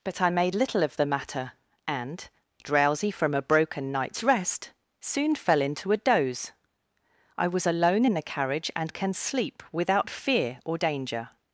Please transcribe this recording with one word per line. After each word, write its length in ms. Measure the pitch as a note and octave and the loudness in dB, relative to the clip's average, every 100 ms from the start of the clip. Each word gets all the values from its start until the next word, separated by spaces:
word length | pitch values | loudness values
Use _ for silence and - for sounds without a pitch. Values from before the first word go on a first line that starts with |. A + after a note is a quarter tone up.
But 180 | - - | -8 0
I 80 | F3+ | 2
made 260 | F3 F3+ | 2 2
little 300 | F#3+ C4 G#3+ | 2 0 2
of 120 | D3+ - | 0 0
the 100 | C#3+ | 0
matter, 480 | C#3 - C#3 B2+ _ _ _ - | 0 -4 -8 -8 _ _ _ -8
and, 420 | C#3 A#2+ E3+ - _ _ _ | -6 -6 -10 -14 _ _ _
drowsy 480 | - D3 C#3+ D3 G#3 | 0 4 4 2 -4
from 220 | - D3+ | 0 0
a 80 | C#3+ | 0
broken 500 | C#3 D#3 D#3+ - C3+ | 4 4 4 -2 -4
night's 320 | C3+ C3 - | -4 -4 -2
rest, 480 | A3+ A#3+ F3+ - - _ _ _ | 2 2 0 -6 -12 _ _ _
soon 340 | - C#4 D4+ D#4 | -6 -2 0 0
fell 260 | - D3+ | 2 2
into 300 | C#3 D3 F#3 | 2 -2 -2
a 60 | G#3+ | 0
doze. 540 | - G#3 C3+ B2 - _ _ _ _ _ _ _ _ - | 2 2 2 -4 -12 _ _ _ _ _ _ _ _ -4
I 100 | F3+ | -2
was 180 | F3+ F3 | 0 0
alone 400 | E3+ E3+ G3 | 2 4 4
in 120 | B3 | 4
the 80 | F3 | 2
carriage 480 | - - C3+ D3 - | -4 -4 -2 -2 -4
and 180 | - D#3+ | -4 -6
can 200 | - F#3+ | -4 -4
sleep 500 | F#3 - C4+ E3+ - - | -2 -4 -4 -4 -8 -8
without 360 | E3 F3 G3 - | -2 2 2 0
fear 500 | - - B3 B2 B2+ | -4 0 0 0 -4
or 140 | - E3 | -6 -2
danger. 540 | E3 C#3+ B2+ A#2 A#2 _ _ | 0 -2 -4 -6 -8 _ _